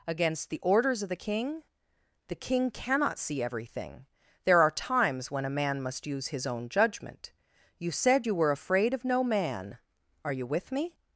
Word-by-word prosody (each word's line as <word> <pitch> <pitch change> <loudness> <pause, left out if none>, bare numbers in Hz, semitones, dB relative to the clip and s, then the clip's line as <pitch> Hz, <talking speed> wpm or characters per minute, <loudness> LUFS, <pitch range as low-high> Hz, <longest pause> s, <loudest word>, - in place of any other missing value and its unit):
"Against 165 -2 -1
the 155 - -5
orders 225 +5 +3
of 200 - -6
the 180 - -2
King?" 240 - -4 0.6
"The - - -6
King 255 -1 0
cannot 275 +6 0
see 145 -4 -3
everything! 120 +2 -7 0.4
There 175 -2 +8
are 155 - +7
times 155 - 0
when 135 -1 -3
a - - -3
man 140 -1 -1
must 130 +1 -6
use 140 -2 -4
his 135 -5 -5
own 120 0 -5
judgment! 215 - 0 0.5
You 170 -2 -4
said 255 - +4
you 215 -3 0
were 160 -4 +3
afraid 190 - +2
of 260 -1 -3
no 255 0 +2
man. 180 - -2 0.5
Are 145 - -1
you 130 -2 -5
with 160 - -3
me?" 315 +6 -3
170 Hz, 185 wpm, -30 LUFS, -, 0.6 s, There